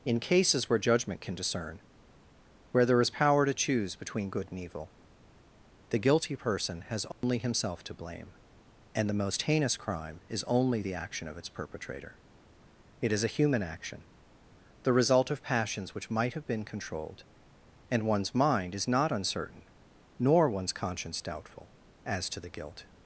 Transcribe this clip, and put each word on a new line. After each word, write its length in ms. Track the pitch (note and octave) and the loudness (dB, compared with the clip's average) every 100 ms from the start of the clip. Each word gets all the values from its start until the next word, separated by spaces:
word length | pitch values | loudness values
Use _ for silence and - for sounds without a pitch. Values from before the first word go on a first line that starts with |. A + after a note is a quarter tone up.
In 160 | C3+ A#2 | 0 -2
cases 480 | - F3+ F#3 C3+ - | 4 4 6 2 4
where 120 | A2+ | 4
judgment 420 | A#2+ A#2+ A#2+ E2+ | 4 2 2 -8
can 140 | - | -6
discern, 480 | F2 F#2 F2+ D#2+ E2 - - - - - - - - - | -2 0 0 -4 -12 -18 -20 -20 -20 -20 -20 -20 -20 0
where 160 | B2+ B2 | 4 6
there 140 | B2 | 6
is 100 | A#2+ | 4
power 340 | - D3 C#3+ | 4 4 6
to 80 | C#3 | 4
choose 420 | - - B2+ F#2+ | 0 0 0 0
between 360 | - - A2+ G2 | -6 -6 -6 -4
good 160 | G2+ F#2 | -4 -6
and 100 | F#2 | -8
evil, 340 | F2 E2 D#2 - - - - - - - - - - | -8 -10 -12 -16 -20 -20 -20 -20 -20 -20 -20 -20 -2
the 100 | A#2 | 2
guilty 360 | B2 D#3 - | 4 4 2
person 460 | C#3 A#2+ F#2+ - E2+ | -2 -2 0 0 -4
has 240 | - A2 | -6 -4
only 320 | - - B2 B2 | -4 -2 -2 0
himself 460 | B2 A2+ G#2+ F2 | 2 0 0 -6
to 100 | - | -10
blame, 400 | D#2+ E2+ E2 E2+ - - - - - - | -12 -10 -12 -14 -20 -20 -20 -20 -20 -6
and 120 | - G#2 | -2 0
the 140 | G#2 | 0
most 220 | G2 - | 0 0
heinous 340 | - D#3 C3+ - | 2 2 2 0
crime 440 | - F2 D#2 F2 - | -2 -4 -6 -12 -6
is 160 | G#2+ | -6
only 360 | - B2 B2+ A#2 | 0 2 4 0
the 140 | F#2+ | -2
action 320 | F2+ E2+ - D#2+ | -6 -6 -8 -10
of 100 | E2 | -10
its 120 | - | -10
perpetrator. 680 | - D#2 - - C2+ - - - - - - - - - - | -10 -10 -10 -10 -12 -12 -18 -20 -20 -20 -20 -20 -20 -20 -4
It 120 | A2+ | 0
is 120 | G#2 | 2
a 120 | A2 | 0
human 260 | - D3 B2+ | 2 2 2
action, 440 | F2 D#2+ - - - - - - - - - - | -2 -8 -12 -14 -18 -20 -20 -20 -20 -20 -20 -4
the 120 | C3 | 2
result 360 | B2 A#2 B2+ C3 | 4 6 4 4
of 140 | D3 | -4
passions 500 | - B2 G#2+ - F#2 | 0 0 0 -6 -8
which 160 | G2+ - | -8 -4
might 240 | A2+ B2 | 0 0
have 140 | D3+ - | -2 -4
been 180 | A2+ | -4
controlled, 600 | G#2+ G#2+ - D#2+ D#2+ - - - - - - - - | -4 -8 -6 -8 -8 -12 -20 -20 -20 -20 -20 -20 -4
and 160 | A#2+ A2 | -2 2
one's 260 | G#2 F#2+ | 0 0
mind 400 | B2 D3 A#2 F2+ | 2 2 2 -2
is 140 | G2 B2 | -4 0
not 240 | B2 D#3 | 2 2
uncertain, 580 | A2 F#2 - - - - - - - - - | 0 -2 -4 -8 -12 -20 -20 -20 -20 -20 0
nor 320 | B2+ E3 D3+ | 4 6 4
one's 240 | G2 F#2 | 0 -6
conscience 480 | - F#2 F2 E2+ - | -6 -6 -6 -6 -6
doubtful, 540 | - D#2 - - - - - - - | -6 -8 -10 -20 -20 -20 -20 -14 -6
as 200 | G2 - | -4 -4
to 80 | - | -6
the 100 | F2 | -10
guilt. 360 | - D2+ - - - | -10 -10 -12 -20 -20